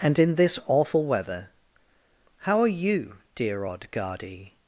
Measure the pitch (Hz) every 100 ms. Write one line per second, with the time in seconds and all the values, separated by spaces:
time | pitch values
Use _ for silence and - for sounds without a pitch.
0 | 151 147 165 160 175 - - 135 147 160
1 | 151 113 95 90 92 _ _ _ _ _
2 | _ _ _ _ 190 208 233 175 190 196
3 | 98 95 _ - 113 101 98 90 - 117
4 | 95 92 92 92 101 _